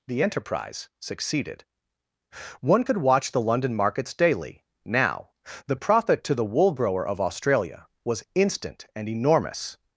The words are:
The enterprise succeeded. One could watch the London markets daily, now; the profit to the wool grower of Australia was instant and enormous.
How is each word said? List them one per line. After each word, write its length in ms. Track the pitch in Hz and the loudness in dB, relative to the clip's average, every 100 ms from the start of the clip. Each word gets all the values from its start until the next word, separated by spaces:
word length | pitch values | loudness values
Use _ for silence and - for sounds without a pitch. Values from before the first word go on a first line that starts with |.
| - | -6
The 160 | 123 | -2
enterprise 680 | 190 139 - 78 50 - - _ | 0 -2 -4 -6 -6 -12 -16 _
succeeded. 640 | - 101 - 151 113 - _ _ _ _ _ _ _ - - - | -12 -8 -4 -4 -4 -12 _ _ _ _ _ _ _ -18 -18 -6
One 240 | 127 208 | 2 4
could 160 | 247 208 | 4 2
watch 340 | 135 131 - | 4 4 2
the 100 | 131 | -2
London 320 | 110 120 131 110 | 2 0 0 0
markets 380 | 101 117 127 | 0 0 -8
daily, 500 | - 170 110 65 - _ _ - | 0 2 2 -6 -14 _ _ -2
now; 440 | 120 113 62 - _ - - - | 0 0 -2 -14 _ -20 -18 -6
the 80 | 131 | -4
profit 480 | - 220 220 156 - | 2 2 4 0 0
to 80 | |
the 100 | 127 | -2
wool 280 | 107 120 190 | 0 2 2
grower 360 | 131 110 92 90 | 2 -2 0 -2
of 120 | 95 | -2
Australia 680 | 92 - 139 135 85 - _ _ | -2 -2 2 2 0 -10 _ _
was 220 | 233 - - 185 | -4 -4 -2 0
instant 500 | 196 - 82 - - 107 | 0 0 -10 -12 -14 -10
and 120 | 107 | -6
enormous. 680 | 113 135 156 92 - - - _ | 0 4 4 2 -8 -12 -14 _